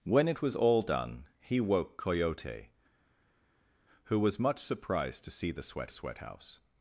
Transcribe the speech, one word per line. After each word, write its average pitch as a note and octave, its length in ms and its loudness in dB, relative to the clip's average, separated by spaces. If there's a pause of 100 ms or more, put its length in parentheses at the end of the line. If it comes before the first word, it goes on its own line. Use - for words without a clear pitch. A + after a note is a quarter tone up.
When C#3 240 4
it E3 140 -2
was C#3 140 0
all A#2 260 6
done, B1 440 -2 (140)
he B2+ 220 -2
woke G2 340 2
Coyote, D#2+ 760 -2 (1300)
who G#2+ 160 2
was G#2 180 4
much C#3 220 0
surprised - 640 -2
to - 60 -10
see - 200 -2
the C#2+ 120 -6
sweat - 300 -8
sweat - 300 -10
house. - 420 -12 (200)